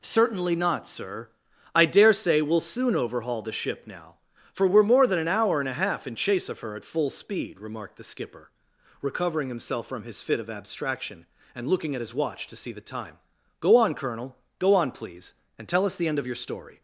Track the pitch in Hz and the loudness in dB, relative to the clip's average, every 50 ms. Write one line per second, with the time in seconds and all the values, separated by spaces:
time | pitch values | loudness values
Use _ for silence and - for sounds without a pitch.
0 | - - - 220 233 233 226 185 180 175 170 170 175 175 151 113 - - - - | 2 2 4 4 4 2 0 -4 -2 -2 -2 0 0 0 0 0 -2 -4 -4 -4
1 | 107 92 98 110 117 - _ _ _ _ _ _ _ - _ 165 170 151 131 196 | -4 -8 -10 -10 -12 -14 _ _ _ _ _ _ _ 0 _ 4 4 6 8 8
2 | 214 220 202 - - 175 156 156 156 147 165 165 - - - 240 262 254 202 151 | 8 8 6 6 4 4 2 2 4 4 2 4 4 2 2 2 2 2 2 2
3 | 127 110 120 120 110 123 120 113 101 110 104 - - 135 107 - - 107 95 85 | 0 0 -2 -4 -2 -2 -4 -4 -4 -6 -6 -4 -4 -4 -6 -6 -10 -16 -16 -16
4 | 80 82 - _ _ _ _ _ _ _ _ - 196 185 180 214 208 202 240 269 | -18 -20 -20 _ _ _ _ _ _ _ _ 0 2 6 6 6 8 8 6 6
5 | 262 214 190 165 160 165 185 214 226 202 165 147 139 135 123 135 185 202 156 - | 6 4 4 0 0 0 0 2 2 2 2 0 0 -2 -2 -2 -2 -2 -2 -4
6 | - 135 117 - - 196 202 175 - - 117 - - 110 107 107 - - - 160 | -6 -8 -6 -2 0 0 2 2 0 -2 -6 -8 -8 -8 -8 -10 -12 -4 -2 -2
7 | 151 131 - - - - 202 175 131 92 - 90 104 107 107 110 104 - _ - | 0 0 -2 -6 -6 -4 -4 -4 -4 -6 -8 -12 -10 -10 -8 -10 -10 -12 _ -10
8 | 107 - - - 113 - - 82 76 _ _ _ _ _ _ _ _ _ _ _ | -8 -8 -6 -6 -10 -12 -12 -20 -20 _ _ _ _ _ _ _ _ _ _ _
9 | - 135 - - 175 175 156 156 139 131 123 117 - - 139 120 113 - 131 117 | -6 -6 -2 0 -2 0 0 -2 -4 -4 -6 -6 -4 -4 -4 -6 -6 -8 -10 -10
10 | 101 117 107 - - - 151 117 107 107 110 104 98 - - - 147 135 131 - | -8 -10 -10 -10 -2 -2 -2 -2 -2 -8 -10 -10 -8 -10 -8 -6 -4 -4 -4 -4
11 | - - 101 82 - _ _ _ _ _ _ 127 117 135 185 170 - 151 139 127 | -8 -10 -10 -14 -20 _ _ _ _ _ _ -8 -2 -2 -2 -2 -2 -6 -4 -4
12 | 120 - 117 131 147 117 98 - - - 113 - - 127 104 104 - - 131 127 | -6 -6 -4 -4 -4 -4 -4 -8 -10 -8 -8 -8 -8 -8 -10 -10 -12 -10 -8 -8
13 | 110 80 80 _ _ _ _ _ _ _ _ _ - 175 220 247 233 185 143 - | -10 -10 -16 _ _ _ _ _ _ _ _ _ 4 6 6 6 6 4 0 -2
14 | 143 127 113 113 123 135 - _ _ _ _ _ 180 190 202 185 156 127 - - | -4 -6 -4 -6 -8 -10 -12 _ _ _ _ _ 2 4 4 4 2 0 -4 -8
15 | 123 95 85 - - - _ _ _ _ _ - 110 - 175 185 196 190 - - | -10 -10 -10 -14 -16 -18 _ _ _ _ _ -14 -6 -2 0 0 0 0 0 0
16 | 175 160 151 143 123 123 120 - - - 120 92 78 76 - _ | 0 0 0 -2 -2 -4 -6 -6 -6 -6 -6 -8 -8 -16 -20 _